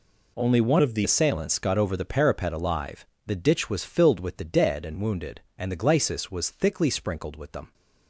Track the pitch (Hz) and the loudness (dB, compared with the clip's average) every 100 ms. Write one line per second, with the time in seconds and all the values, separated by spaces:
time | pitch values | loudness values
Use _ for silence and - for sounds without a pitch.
0 | _ _ _ - 120 120 113 156 143 107 | _ _ _ -2 2 4 4 4 2 2
1 | 101 - 156 85 80 - 101 95 101 92 | 0 2 2 0 -4 -4 0 2 0 -2
2 | 87 131 147 - 90 80 87 80 69 - | -2 2 2 2 -2 -2 -2 -2 -4 -12
3 | - _ - 98 107 160 - 98 - - | -20 _ -6 0 2 2 0 -4 -4 4
4 | 170 98 90 - 80 165 123 73 82 82 | 4 4 -4 -6 -2 2 2 0 -6 -4
5 | 110 92 78 - _ - 95 87 117 160 | -4 -4 -6 -12 _ -8 -6 0 2 2
6 | - 73 - 90 - _ 196 - 156 - | 0 -6 -6 -6 -6 _ -2 0 -2 -2
7 | - 80 76 76 71 71 76 _ _ _ | -6 -6 -8 -10 -12 -12 -14 _ _ _